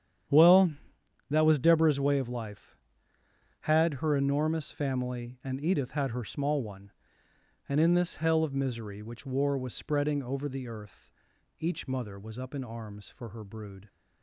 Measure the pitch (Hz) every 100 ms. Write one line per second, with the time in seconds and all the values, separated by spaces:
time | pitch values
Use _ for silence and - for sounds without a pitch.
0 | _ _ _ 143 170 185 185 147 - _
1 | _ _ _ 151 156 147 156 165 160 139
2 | 139 143 120 123 110 104 - _ _ _
3 | _ _ _ _ _ _ - 156 165 135
4 | 156 143 139 143 156 160 - - 139 127
5 | 123 123 120 127 135 131 151 175 127 156
6 | 135 120 110 - 139 151 107 98 101 _
7 | _ _ _ _ _ _ - 143 165 175
8 | 175 - 165 160 156 135 135 117 107 101
9 | 107 123 135 131 143 139 127 - - 147
10 | 143 147 123 139 143 131 123 110 104 -
11 | _ _ _ _ _ _ 110 - - 131
12 | 107 98 107 110 127 139 123 117 110 101
13 | - - 117 113 101 110 104 95 101 _
14 | _ _